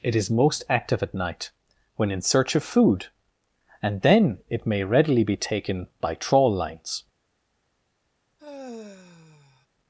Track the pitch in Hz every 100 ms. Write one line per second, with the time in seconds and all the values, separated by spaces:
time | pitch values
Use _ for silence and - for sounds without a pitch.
0 | 123 110 101 113 147 - - 123 - 110
1 | 98 95 87 - - _ _ _ _ -
2 | 104 95 - 135 127 113 - 240 214 92
3 | - _ _ _ _ _ _ _ 104 98
4 | 131 214 175 95 _ 120 117 101 95 123
5 | - 123 107 98 - 107 - 92 90 _
6 | 80 82 - 135 131 98 80 82 - -
7 | _ _ _ _ _ _ _ _ _ _
8 | _ _ _ _ 294 277 262 233 208 190
9 | 180 170 160 151 139 131 135 _